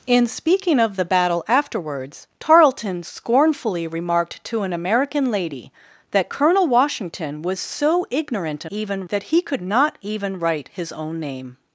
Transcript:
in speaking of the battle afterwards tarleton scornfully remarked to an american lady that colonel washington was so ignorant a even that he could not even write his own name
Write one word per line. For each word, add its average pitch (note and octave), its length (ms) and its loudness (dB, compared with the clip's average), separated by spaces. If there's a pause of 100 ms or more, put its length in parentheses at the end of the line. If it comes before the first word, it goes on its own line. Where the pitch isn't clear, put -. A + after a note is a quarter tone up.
in B3 180 4
speaking D#4+ 540 0
of A3 160 2
the F#3 100 0
battle F3+ 420 2
afterwards D#3 760 -2 (140)
tarleton C4 640 4
scornfully A#3 840 0
remarked E3+ 580 -2
to A3 180 -4
an F#3 100 -2
american B3+ 560 0
lady D#3+ 420 -4 (380)
that G3 180 2
colonel F4+ 400 2
washington F#3 760 0
was F3+ 160 -2
so D#4+ 520 0
ignorant G3 540 -4
a E3 60 -10
even G3 400 -4
that G3+ 160 -4
he E4+ 160 2
could B3+ 200 -4
not A3 400 0
even G3 380 -4
write E3 340 -2
his E3+ 200 -6
own D#3 260 -6
name C3 380 -8 (180)